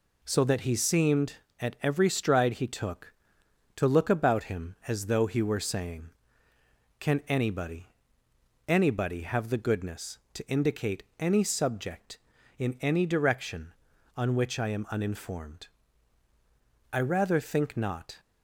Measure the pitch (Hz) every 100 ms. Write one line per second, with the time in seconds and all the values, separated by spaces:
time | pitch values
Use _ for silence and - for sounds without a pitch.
0 | _ _ - - 131 131 127 113 - 170
1 | 156 143 143 - _ _ 120 - 143 147
2 | 190 - - 135 123 113 123 - 104 85
3 | - _ _ _ _ _ _ - 139 147
4 | 160 175 131 113 - 92 85 - - 110
5 | 98 113 113 120 107 104 - 98 87 82
6 | 82 _ _ _ _ _ _ _ _ _
7 | - 143 - 139 113 92 85 82 87 _
8 | _ _ _ _ _ _ - 175 170 104
9 | 90 87 85 120 113 120 123 104 90 80
10 | - - _ - - 131 147 143 113 95
11 | - - 165 208 196 - 139 110 92 82
12 | _ - _ _ _ - 127 123 139 165
13 | 175 165 147 127 - 85 80 _ _ _
14 | _ - 123 123 123 - 110 104 107 107
15 | 104 101 - 87 76 80 - _ _ _
16 | _ _ _ _ _ _ _ _ _ 131
17 | 127 180 196 165 - 151 147 - 107 82
18 | - - _ _